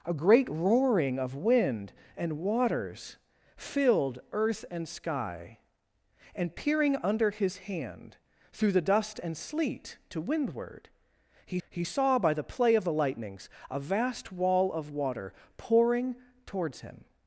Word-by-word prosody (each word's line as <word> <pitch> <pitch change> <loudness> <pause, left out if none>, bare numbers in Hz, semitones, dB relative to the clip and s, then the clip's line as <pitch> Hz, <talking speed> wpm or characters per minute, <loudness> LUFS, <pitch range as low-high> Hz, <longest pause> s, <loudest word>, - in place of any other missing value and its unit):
A 175 - -1
great 210 - +6
roaring 185 - +3
of 130 0 -4
wind 140 - +2 0.2
and 160 -3 -3
waters 230 +7 -1 0.4
filled 225 - +2
earth 220 0 -1
and 170 -2 -5
sky, 105 - -6 0.7
and 175 -2 -4
peering 295 -2 +2
under 215 -2 +1
his 195 -3 -2
hand 185 - -8 0.4
through 210 -2 +1
the 185 - +5
dust 215 +4 +1
and 165 -2 -5
sleet 300 - -4
to 165 - -5
windward, 295 - -4 0.6
he 180 - -4
he 175 - -4
saw 265 +7 +2
by 160 -7 +3
the 150 -1 -3
play 235 - +3
of 215 - +2
the 170 - 0
lightnings 115 -10 -3 0.2
a 135 - -3
vast 215 - -2
wall 185 +1 +2
of 155 -2 -6
water 130 -9 -4 0.2
pouring 240 +2 +3 0.3
towards 170 - -5
him. - - -16
185 Hz, 140 wpm, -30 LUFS, 150-230 Hz, 0.7 s, great